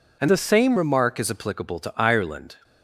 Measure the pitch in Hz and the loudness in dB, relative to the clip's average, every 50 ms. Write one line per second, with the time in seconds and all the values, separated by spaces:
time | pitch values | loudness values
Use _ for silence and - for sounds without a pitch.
0 | _ _ _ _ 143 156 196 175 - - 208 214 247 262 254 190 165 147 139 131 | _ _ _ _ 2 2 2 0 2 2 2 4 4 4 2 0 0 2 2 2
1 | 123 120 - - 113 - 104 - - 107 98 - 98 - 90 85 - 107 - - | 2 0 0 -4 -6 -6 -6 -6 -6 -6 -6 -6 -8 -8 -8 -8 -8 -8 -4 0
2 | 110 113 117 113 95 78 76 69 69 65 - _ _ _ _ _ | 2 2 2 2 0 -2 -6 -10 -14 -18 -20 _ _ _ _ _